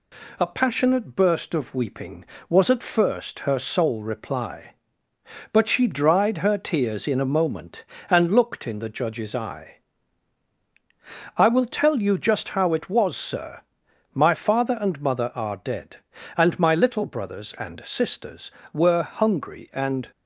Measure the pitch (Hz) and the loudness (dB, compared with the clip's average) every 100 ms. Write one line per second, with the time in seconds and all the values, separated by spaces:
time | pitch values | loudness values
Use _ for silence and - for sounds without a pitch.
0 | _ - - - - - 262 - 254 254 | _ -20 -20 -4 -2 0 0 2 2 2
1 | 180 123 185 165 - 165 127 131 113 - | -2 2 4 4 0 -4 -2 -4 -4 -4
2 | 95 92 - - - 175 180 247 - - | -12 -12 -16 -20 4 4 6 2 0 0
3 | 175 90 - - - 135 - - 160 110 | 0 0 -8 -6 -2 -2 0 2 2 0
4 | 107 107 - 135 107 80 - _ _ _ | -4 -6 -4 -4 -4 -10 -18 _ _ _
5 | _ _ - - - 214 214 - 240 139 | _ _ -20 -20 0 2 2 2 0 4
6 | 147 180 208 180 190 208 - 156 120 107 | 4 4 2 0 0 0 -2 0 0 -2
7 | - 131 135 151 160 95 82 - - - | -2 0 0 0 0 -2 -10 -20 -20 -20
8 | - 175 170 220 233 - - 107 110 - | 2 4 6 4 2 -4 -8 -6 -6 -4
9 | 117 113 107 120 110 78 76 - _ _ | -6 -4 -6 -4 -6 -10 -16 -20 _ _
10 | _ _ _ _ _ _ _ _ _ _ | _ _ _ _ _ _ _ _ _ _
11 | - - - - 208 247 247 - 302 294 | -20 -18 -10 4 4 4 0 2 2 4
12 | 202 185 220 214 - 196 185 160 - 214 | 2 2 2 0 -2 -2 0 0 0 0
13 | 196 - - - 67 62 _ _ _ _ | 0 -2 -8 -8 -8 -14 _ _ _ _
14 | _ 135 151 160 - 226 240 233 208 143 | _ 2 4 4 2 2 0 0 -2 -2
15 | 143 123 120 127 107 98 135 107 - - | -2 0 -2 -4 -6 -6 -6 -8 -8 -20
16 | _ - - - 170 - 165 160 247 220 | _ -20 -8 2 2 4 2 4 2 0
17 | 190 117 95 95 107 - 92 82 - - | -6 -6 -8 -10 -12 -12 -12 -12 -12 -4
18 | - - 80 80 - - - 147 175 170 | -4 -4 -12 -14 -18 -20 -12 0 2 2
19 | 156 - 220 175 - - - 135 135 135 | -2 0 2 2 -4 -14 -10 -4 -2 -4
20 | 127 _ | -6 _